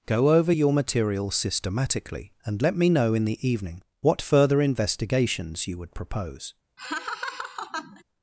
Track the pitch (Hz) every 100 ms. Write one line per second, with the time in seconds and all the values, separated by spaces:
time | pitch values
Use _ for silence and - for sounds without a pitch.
0 | - 110 139 160 165 165 143 143 139 123
1 | 107 98 98 - 101 - 95 104 131 -
2 | - 73 - _ - 104 147 190 175 160
3 | 117 110 110 110 131 117 92 87 _ _
4 | 143 - - 143 143 143 143 127 107 -
5 | 107 127 120 - 82 80 - 87 87 -
6 | 107 110 87 67 - _ _ _ - 320
7 | 427 466 539 523 539 - 453 320 160 202
8 | _ _